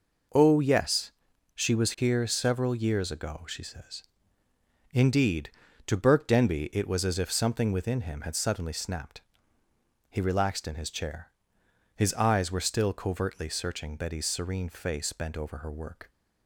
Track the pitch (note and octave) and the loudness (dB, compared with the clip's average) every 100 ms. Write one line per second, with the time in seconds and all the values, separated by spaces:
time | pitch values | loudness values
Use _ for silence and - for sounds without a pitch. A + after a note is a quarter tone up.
0 | _ _ _ C#3 D3+ D3+ C3+ C3+ - - | _ _ _ 6 8 6 4 2 2 -4
1 | - _ _ _ _ - - A2+ A2+ - | -4 _ _ _ _ -6 0 2 2 0
2 | B2 A#2+ A#2 - B2 A#2+ B2+ A#2+ A2 G#2+ | 0 0 0 0 0 2 0 0 0 0
3 | F2+ D2 D#2+ D2+ E2+ - F2 - - - | -2 -6 -8 -10 -12 -12 -12 -16 -16 -16
4 | _ _ _ _ _ _ _ _ _ B2 | _ _ _ _ _ _ _ _ _ 4
5 | C3 C3+ B2 E2 C#2+ - _ _ - G2+ | 4 6 4 2 -6 -18 _ _ -2 4
6 | B2+ D3+ - A#2 A#2 D#2 D2 G2+ G2+ F#2 | 6 6 6 4 6 2 0 -2 0 0
7 | F#2 F2 F2 - A2+ A#2 A2 F#2 A2+ B2+ | 0 -2 -2 0 0 0 0 0 -2 -4
8 | E2 D2 D#2 - - G#2+ E2 D2+ - F2+ | -4 -8 -6 -4 -2 -2 -4 -6 -6 -8
9 | C#2+ - _ _ _ _ _ _ _ _ | -8 -18 _ _ _ _ _ _ _ _
10 | _ - F#2 F#2+ G2 - - D#2 D#2 - | _ -2 0 2 0 -2 -8 -8 -8 -6
11 | D#2+ D#2+ - _ _ _ _ _ _ - | -8 -8 -16 _ _ _ _ _ _ -2
12 | G2+ - A2+ G#2+ F2+ F#2 - - G#2 - | 0 2 2 2 0 -2 -2 0 0 0
13 | G2 F2+ F#2+ - D#2 - F2+ - D#2 D#2 | -4 -2 -4 -4 -8 -6 -6 -6 -10 -6
14 | E2+ D#2+ - - F2 F#2+ F2 - F2+ D2 | -6 -4 -4 -4 -4 -4 -4 -6 -6 -4
15 | - - D#2+ D#2 D2+ D2+ D#2 D2+ D#2 - | -6 -6 -8 -6 -8 -8 -10 -10 -12 -12
16 | - _ _ _ | -20 _ _ _